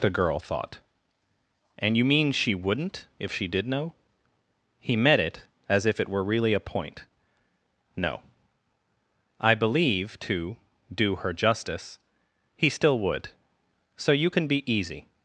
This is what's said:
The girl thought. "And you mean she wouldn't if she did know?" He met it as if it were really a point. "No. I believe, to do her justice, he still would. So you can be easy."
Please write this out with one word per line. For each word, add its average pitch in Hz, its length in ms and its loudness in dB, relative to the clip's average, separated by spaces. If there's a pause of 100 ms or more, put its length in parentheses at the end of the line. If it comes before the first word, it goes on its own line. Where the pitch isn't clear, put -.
The 104 80 2
girl 87 300 0
thought. - 400 -8 (1000)
"And 110 200 0
you 123 80 4
mean 147 260 2
she 113 220 0
wouldn't 104 540 -2 (100)
if - 160 -8
she 95 140 -4
did 98 200 -2
know?" 147 260 -6 (840)
He 123 160 0
met 127 240 6
it - 260 -4 (220)
as 101 180 4
if 107 140 2
it 87 100 0
were 98 140 0
really 110 320 2
a 98 60 2
point. - 440 -8 (920)
"No. 82 260 -4 (1160)
I 113 160 4
believe, 110 640 0
to 92 360 -4 (380)
do 101 220 0
her 90 160 -6
justice, - 680 -2 (580)
he 156 140 0
still 139 300 2
would. 85 300 -4 (680)
So - 160 0
you 151 180 2
can 175 180 0
be 139 240 -2
easy." 87 380 -2 (160)